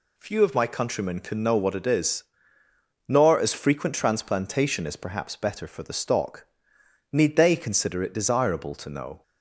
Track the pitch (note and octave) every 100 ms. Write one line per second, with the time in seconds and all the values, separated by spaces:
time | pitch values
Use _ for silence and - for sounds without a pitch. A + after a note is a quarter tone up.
0 | _ _ - G#3+ G3 B2+ A#2 - A#2+ -
1 | F#2+ F2 - A2 A2 A2+ F#2+ G2 B2 A2
2 | D#2+ - _ _ _ _ _ _ _ _
3 | - C#3+ D#3 D#3+ - - C#3+ C#3+ D#3+ -
4 | A#2 A2 - F#2+ G2 - C#3 - D#2+ -
5 | - F#2 - - G#2 - - - - -
6 | - A2+ C#2 - _ _ _ _ _ _
7 | _ C#3+ D3+ D#3 E3+ E3 - G2+ F2+ F2+
8 | F#2 A2 G#2 B2 A#2+ E2 D2 D2 - C#2+
9 | C2 C#2+ _ _